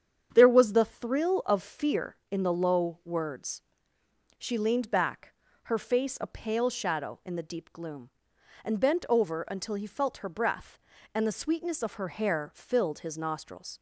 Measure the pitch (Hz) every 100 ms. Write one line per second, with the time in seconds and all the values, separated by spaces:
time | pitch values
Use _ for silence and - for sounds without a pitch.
0 | _ _ _ - 247 240 226 202 214 -
1 | 233 277 339 381 - 202 - - 294 202
2 | - - _ 196 185 175 180 180 170 165
3 | 170 170 156 131 - - _ _ _ _
4 | _ _ _ _ - 240 214 247 226 196
5 | 156 - - _ _ _ - 226 - 247
6 | 269 - - - 220 226 247 - 190 156
7 | 131 117 - 175 160 165 - - 165 147
8 | 123 _ _ _ _ - - 214 262 349
9 | - 240 185 160 - 196 - 202 208 -
10 | 269 - 190 160 226 - - - _ -
11 | - 220 214 202 - 330 349 311 214 -
12 | 185 - 214 160 147 - - 247 175 147
13 | 165 156 160 156 - 90 - -